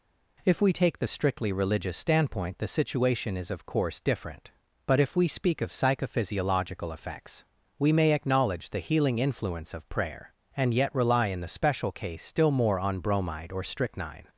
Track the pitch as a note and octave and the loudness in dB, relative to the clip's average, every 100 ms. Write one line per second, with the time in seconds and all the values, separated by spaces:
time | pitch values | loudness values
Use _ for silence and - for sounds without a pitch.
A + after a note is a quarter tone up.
0 | _ _ _ _ - F3 G3+ - F3 - | _ _ _ _ 2 4 4 4 2 2
1 | A#2 - C#3+ - A2 F#2+ G2 G#2 F#2 - | -4 0 0 0 -2 2 2 2 0 -2
2 | - D#3 D#3 G#2 F2 - A2+ - C#3 C3 | 2 2 2 -2 -4 -4 -2 -2 0 2
3 | B2+ B2 - F#2 F2 F#2+ - A#2 F2 - | 2 0 -2 -4 -4 -6 -4 -2 0 -2
4 | - A#2 E2+ E2+ - _ _ _ - C3+ | -2 -2 -4 -14 -20 _ _ _ 0 2
5 | C#3 F3+ F3 - F#3 D#3+ - - C3 - | 4 2 0 0 -2 -2 -4 0 0 0
6 | C3 - G#2 G2+ F#2 F#2 F#2 F#2 E2+ D#2+ | -2 -2 -2 -2 0 0 -2 -6 -8 -8
7 | - D#2 - - _ _ _ _ D3 D#3+ | -10 -12 -12 -14 _ _ _ _ 2 4
8 | D#3+ D3+ C3+ C3 B2 F2 - G2+ - D#3 | 4 2 2 2 2 -2 -4 -6 0 2
9 | C#3+ A#2 C#3 B2 G2+ E2 E2 E2 - - | 2 2 0 0 -4 -4 -8 -12 -6 -4
10 | E2 - - _ _ - B2+ A#2 C3+ C3+ | -4 -6 -18 _ _ -2 0 2 0 0
11 | A#2+ A#2+ G#2+ F#2 F2 - D3+ C#3 G#2 - | 2 2 2 -2 -6 0 0 0 -6 -4
12 | F#2 E2 - - D#3+ C3+ A#2 F#2+ G2 F#2+ | -8 -6 -4 2 2 4 2 2 0 0
13 | F#2+ G2+ F2+ D#2 E2 F#2+ - - B2+ - | 0 0 0 -6 -6 -6 -6 -4 -4 -4
14 | D#2 - - | -8 -10 -20